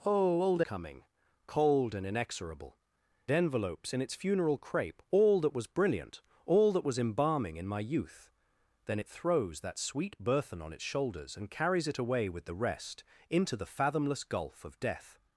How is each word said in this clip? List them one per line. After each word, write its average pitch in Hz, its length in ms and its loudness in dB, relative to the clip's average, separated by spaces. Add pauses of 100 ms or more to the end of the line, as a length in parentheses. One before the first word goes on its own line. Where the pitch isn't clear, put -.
Oh, 190 380 4
old 180 220 2
coming, 82 420 -4 (460)
cold 139 480 4
and 95 100 -4
inexorable; 85 720 -6 (520)
envelopes 131 640 0
in 127 80 0
its - 140 -4
funeral 180 420 0
crepe - 540 -4
all 202 300 6
that 151 120 2
was 120 140 -4
brilliant, 113 560 -2 (240)
all 208 240 6
that 180 120 2
was 127 140 0
embalming 120 600 0
in 87 100 -6
my 104 120 -2
youth; 117 520 -4 (560)
then 107 120 -2
it 104 120 -6
throws 131 500 0
that 92 180 -8
sweet - 400 -6
burthen 113 440 -2
on 78 100 -8
its - 140 -10
shoulders 107 500 -4
and 104 160 -10
carries 165 380 0
it 139 100 -4
away 120 300 0
with 85 160 -8
the 85 100 -8
rest - 480 -6 (260)
into 170 280 0
the 98 80 -6
fathomless 143 580 -2
gulf 82 400 -6
of 78 160 -16
death." - 400 -6 (180)